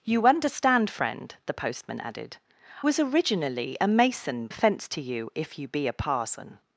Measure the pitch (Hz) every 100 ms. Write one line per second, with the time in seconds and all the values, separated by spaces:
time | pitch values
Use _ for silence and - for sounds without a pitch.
0 | - 226 233 320 294 - 262 247 214 -
1 | 123 117 - - - - 127 123 - 117
2 | 120 110 117 - _ _ - - 285 285
3 | 277 302 339 196 143 123 120 - 196 220
4 | 254 - - 123 113 - 220 196 - -
5 | 127 120 113 - 156 - 135 147 135 -
6 | 151 131 113 - 110 104 _